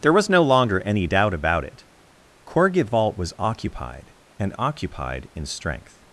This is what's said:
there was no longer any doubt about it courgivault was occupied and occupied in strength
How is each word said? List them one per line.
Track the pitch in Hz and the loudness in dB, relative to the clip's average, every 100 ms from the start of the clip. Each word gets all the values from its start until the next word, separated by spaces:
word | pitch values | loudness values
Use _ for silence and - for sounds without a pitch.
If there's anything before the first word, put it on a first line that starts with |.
there | 151 | 4
was | 185 202 | 4 4
no | 185 | 4
longer | 151 131 120 92 | 6 4 4 0
any | 101 104 | 0 0
doubt | 85 95 104 | 2 2 2
about | 87 80 82 | 0 -2 -2
it | 67 - - _ _ _ _ _ - | -4 -14 -20 _ _ _ _ _ -4
courgivault | 160 190 180 110 113 107 - | 0 2 2 0 0 0 -2
was | 87 - | -8 -4
occupied | 107 113 87 - 62 65 - _ _ - | -4 -4 -8 -8 -12 -14 -20 _ _ -6
and | 98 - | -6 -2
occupied | 131 151 - - 65 65 - | -4 -4 -10 -8 -8 -8 -10
in | - | -12
strength | 71 - 82 60 - - _ | -10 -8 -8 -8 -14 -20 _